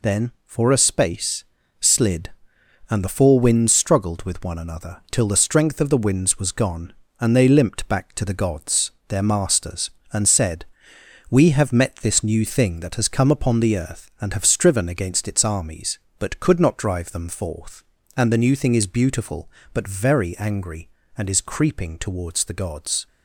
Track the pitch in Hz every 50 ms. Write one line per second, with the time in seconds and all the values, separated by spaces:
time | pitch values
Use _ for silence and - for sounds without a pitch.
0 | - 107 98 107 117 120 _ _ _ _ - - 117 123 135 123 - - - -
1 | 131 85 85 - - - - - - _ _ _ _ _ _ _ - - - -
2 | 127 101 87 80 - - - _ - _ _ _ _ _ _ _ - - 113 104
3 | 92 92 - - 135 139 135 127 120 123 117 113 117 113 - - - - 175 135
4 | 98 85 85 - - 92 87 - - 92 85 82 82 82 80 80 - 85 87 -
5 | _ _ - - 117 101 101 - - - - 156 156 156 - - 156 143 151 127
6 | 104 104 95 92 92 92 - - 98 90 - - 117 95 85 82 85 - - -
7 | _ _ _ _ 117 113 117 127 131 131 139 151 131 92 - - - - 107 92
8 | - _ _ - 101 92 92 90 104 90 78 82 _ - - - - - _ _
9 | _ _ 104 98 98 107 104 101 98 95 - - - - - - - - - _
10 | _ - - 107 104 - - - 120 92 82 82 - - - _ _ - - -
11 | - - - - _ - 117 127 156 175 135 147 147 - 123 120 127 - _ -
12 | - 110 - - - 107 110 110 110 - - - 123 95 82 82 87 87 - -
13 | 110 - - - 131 139 151 - - 135 117 113 117 113 107 92 82 - - -
14 | - - _ _ 104 98 95 104 - - - - - 175 143 117 87 85 85 -
15 | 98 92 87 - - 101 - - - 110 104 98 82 80 80 80 107 - - _
16 | _ _ _ _ 104 - - - - - 180 170 175 131 - - - 107 92 87
17 | 85 - - 87 85 85 - - 101 85 76 76 - - - - _ _ _ _
18 | _ _ _ - 123 113 117 117 120 123 139 - - 127 117 117 101 92 - 120
19 | 123 135 - - - - - 78 - - _ - - - - 117 104 101 98 95
20 | 101 131 147 135 95 85 87 - 104 107 104 98 87 87 80 82 85 _ _ _
21 | _ _ - - 104 95 95 - - - - - 156 156 - - 98 82 80 -
22 | - 104 92 90 90 82 - - - - 90 87 98 87 76 73 _ - - -
23 | - _ _ _